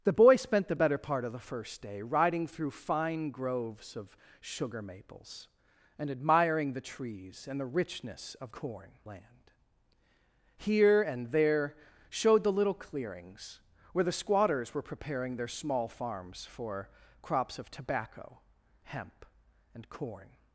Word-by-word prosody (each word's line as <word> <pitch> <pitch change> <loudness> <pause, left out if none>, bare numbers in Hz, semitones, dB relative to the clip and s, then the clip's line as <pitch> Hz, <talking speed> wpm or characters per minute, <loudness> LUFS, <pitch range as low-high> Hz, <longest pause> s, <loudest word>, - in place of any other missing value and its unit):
The 200 - +4
boy 245 +4 +12
spent 205 -5 +1
the 165 - -1
better 155 -4 +4
part 135 -3 -3
of 120 - -5
the 125 - -10
first 115 -2 -9
day 100 0 -10
riding 165 +9 +2
through 160 -3 -5
fine 160 +1 -2
groves 125 -4 -6
of 105 -5 -12 0.2
sugar 115 - -6
maples, 95 -2 -15 0.5
and 150 -1 -4
admiring 155 +1 +4
the 130 - -7
trees 110 -7 -11
and 135 0 -5
the 135 - -4
richness 180 +7 -4
of - - -12
corn - - -11
land. - - -19 1.0
Here 210 0 +6
and 120 - -5
there 150 -1 +3 0.3
showed 220 -1 +5
the 205 -1 +3
little 200 0 +3
clearings, 100 - -10 0.3
where 185 +1 +2
the 180 - 0
squatters 200 - +2
were 145 -2 -4
preparing 125 -4 -6
their 120 0 -5
small 130 -5 -2
farms 95 -8 -9
for 100 -5 -8 0.3
crops - - -2
of - - -12
tobacco, - - -7 0.4
hemp, - - -12 0.5
and - - -17
corn. - - -11
140 Hz, 145 wpm, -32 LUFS, 120-165 Hz, 1.0 s, boy